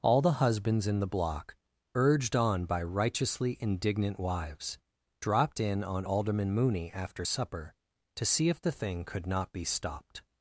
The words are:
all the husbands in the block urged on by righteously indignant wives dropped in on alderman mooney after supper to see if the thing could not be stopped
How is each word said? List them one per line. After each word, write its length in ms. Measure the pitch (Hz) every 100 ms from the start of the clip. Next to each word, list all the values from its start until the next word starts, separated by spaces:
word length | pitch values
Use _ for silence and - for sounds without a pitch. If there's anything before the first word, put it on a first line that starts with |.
all 180 | 113 127
the 120 | 165
husbands 540 | 147 131 107 107 110 104
in 120 | 104
the 80 | 98
block 480 | 98 82 78 - - _ _ _
urged 420 | 123 131 147 123
on 300 | 127 117 95
by 160 | 87 87
righteously 760 | 85 95 113 - 131 - 127 -
indignant 600 | 110 92 104 104 101 98
wives 600 | 92 90 78 71 - - _ _ _ _
dropped 400 | 107 107 151 -
in 240 | 107 98
on 220 | 98 92
alderman 500 | 95 98 104 104 98
mooney 360 | 104 127 95 85
after 340 | 95 92 -
supper 500 | - - 123 85 78 _ _ _ _
to 100 | -
see 240 | 113 - 165
if 120 | 165
the 100 | 175
thing 340 | - 104 87
could 200 | 85 98
not 280 | 87 92 92
be 120 | 90
stopped 560 | 85 - 82 73 _ - _ _